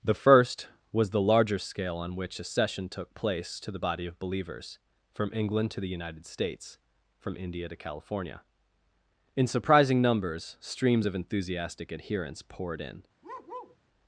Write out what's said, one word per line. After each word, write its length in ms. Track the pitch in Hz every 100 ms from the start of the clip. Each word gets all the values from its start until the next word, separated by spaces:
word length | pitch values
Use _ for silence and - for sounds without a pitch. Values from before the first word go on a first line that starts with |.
The 100 | 107
first 520 | 104 135 135 123 - - _ _
was 200 | 113 104
the 100 | 104
larger 380 | 98 113 110 101
scale 380 | - - 92 85
on 180 | 85
which 240 | 90 90 -
accession 500 | 87 - 107 - 92
took 240 | 98 90
place 460 | - 110 87 87 -
to 100 | -
the 80 |
body 300 | 92 87 82
of 120 | 87 85
believers; 640 | 92 95 82 58 - - _ _ _
from 160 | - 104
England 380 | 113 107 107 110
to 100 | -
the 80 | 95
United 360 | 90 85 80
States, 520 | - - 95 - - - _ _ _ _
from 180 | 107
India 320 | - 90 87 85
to 80 |
California, 680 | 82 82 73 - 104 85 50 _ _ _ _ _ _ _ _ _
in 100 | -
surprising 560 | 127 127 - 147 135 127
numbers, 540 | 123 113 92 82 - -
streams 460 | - - 127 120
of 100 | 104
enthusiastic 800 | 90 87 101 90 87 85 - 85
adherents 500 | 80 - 101 76 -
poured 380 | - - 90 80
in. 220 | 67 50 - _ 349 508 277 494 392 _ _ _